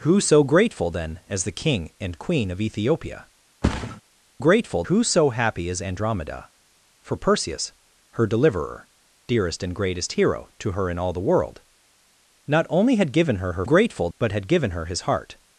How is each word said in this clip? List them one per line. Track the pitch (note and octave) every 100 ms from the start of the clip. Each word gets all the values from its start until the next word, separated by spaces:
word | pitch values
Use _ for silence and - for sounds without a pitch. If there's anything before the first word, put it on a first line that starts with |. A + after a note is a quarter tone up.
Who | C#3+ G3
so | - D3+
grateful | C#3 D#3+ A3+ - F2
then | E2+ D#2+ E2 -
as | G2
the | G#2+
king | - - A2+ D#2+ _
and | G2 E2+
queen | - E3 G2
of | F2
Ethiopia? | G#2+ - G#2+ E3 - - - _ _ _ - - - - _ _ _ _
grateful | D3 A3+ - F2
who | F2 G3
so | A#3 F3 D3
happy | A#2+ A2+ - F2
as | F2+
Andromeda? | F#2+ F#2 G#2+ G2+ D2+ C2 - _ _ _ _ _
for | - -
Perseus, | - G#3 - C#2 - _ _ _ _
her | - A2
deliverer, | A2+ D3+ F#2 B1+ A#1 - _ _ _ -
dearest | A#2 F2+ -
and | F#2+ F2+
greatest | F#2+ F2+ -
hero | - F3 B1 - _
to | A2+
her | F#2 F#2
in | F2
all | F2+
the | E2+
world, | G#2+ F3 E2 - _ _ _ _ _ _ _ _ -
not | D3+ D#3
only | E3 A#3+ A3+
had | E3+
given | D3 E3 G2
her | F#2
her | F2
grateful, | F2+ E3 A3+ - F2 -
but | A#2
had | G#2 F#2+
given | F3 A#2+
her | E2+
his | E2 F2 -
heart. | G2+ - - _